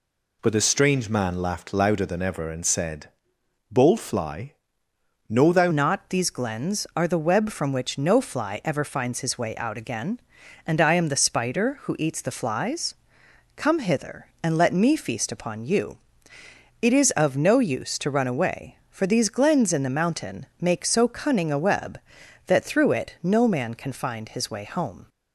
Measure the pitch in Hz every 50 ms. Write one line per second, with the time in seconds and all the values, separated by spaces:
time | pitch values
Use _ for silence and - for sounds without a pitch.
0 | _ _ _ _ _ _ _ _ - 117 104 107 - - - - 143 143 143 131
1 | 113 101 110 104 98 90 90 90 90 90 87 87 - - - 98 98 104 107 95
2 | 95 - 90 87 92 95 90 - 80 80 80 82 87 - - 101 87 80 78 76
3 | - - _ _ _ _ _ _ _ _ _ _ _ _ 101 127 127 160 226 220
4 | - - - 98 82 76 71 80 120 143 _ _ _ _ _ _ _ _ _ _
5 | _ _ _ _ _ _ 107 120 143 165 175 185 175 175 156 147 143 151 190 202
6 | _ _ - 185 175 - _ - 123 113 110 110 131 180 208 202 - - _ 156
7 | 170 165 180 170 151 165 180 214 220 214 - - 151 139 135 127 127 - - -
8 | 139 165 208 269 247 - - 131 107 98 101 107 - 160 147 147 143 - - 139
9 | 123 123 120 - - 123 - - 120 110 107 - 117 113 104 117 113 - 123 110
10 | 113 175 240 - _ _ _ - - - - - _ - 156 156 160 147 170 175
11 | 170 151 139 - - - - 135 117 120 127 175 208 262 285 - - - 147 -
12 | 151 160 156 - - 131 - - - 117 107 113 160 220 302 349 - - - _
13 | _ _ _ _ _ - - _ _ _ _ - - 285 330 339 233 180 147 123
14 | - - - - - _ _ _ - 165 160 160 170 - - 175 214 262 311 -
15 | - - 117 101 - - 117 - - 117 107 107 113 131 196 185 107 - - -
16 | _ _ _ _ _ - - - - - - - _ _ _ _ - 240 247 277
17 | 285 - - - 156 143 131 139 151 185 226 277 254 165 131 127 - - - -
18 | - 147 135 143 131 127 123 135 185 143 - - - - - _ _ _ _ -
19 | 196 180 220 233 226 202 - 247 269 311 311 269 233 170 170 143 135 127 127 151
20 | 165 170 156 - - - - - 139 _ _ _ 170 175 175 170 - - - 226
21 | 240 240 - - - 302 269 196 170 156 143 143 160 202 160 - - - - -
22 | _ _ - - - - - _ _ - 185 - - - - 294 302 202 123 113
23 | - - - _ - 175 208 226 240 240 190 143 120 113 117 - - 143 127 -
24 | - 131 117 110 107 - - 127 - - 110 101 104 - - 190 165 113 90 -
25 | - _ _ _ _ _